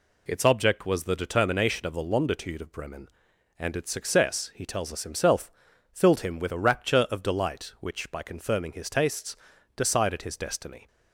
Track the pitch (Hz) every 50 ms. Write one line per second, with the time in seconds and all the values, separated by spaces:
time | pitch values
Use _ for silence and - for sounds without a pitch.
0 | _ _ _ _ _ - 90 - - 131 131 107 - 110 104 - - 95 95 90
1 | 85 95 92 - 90 - - 117 110 92 90 98 107 113 - - - 85 78 85
2 | 80 82 104 127 160 131 92 - - 92 80 76 78 73 - - 73 69 69 69
3 | 67 - _ _ _ _ _ _ _ _ _ _ 82 85 85 87 - - - -
4 | - - - 180 139 65 - - - - _ - - - - 98 85 80 82 -
5 | - 82 78 - - 175 123 - - - _ _ _ _ _ _ _ _ _ -
6 | - 185 160 - - 92 85 82 90 87 85 87 98 117 123 - - - 139 127
7 | 120 - 110 101 95 101 92 98 95 82 67 - - - - _ - 87 - -
8 | - - - 78 - - - 82 - - 113 98 85 80 - - - - - 135
9 | 151 143 - - - - - _ - - - _ _ _ _ - 127 - - 123
10 | 110 98 87 82 - 85 - - 80 - - - - 71 62 60 - _ _ _
11 | _ _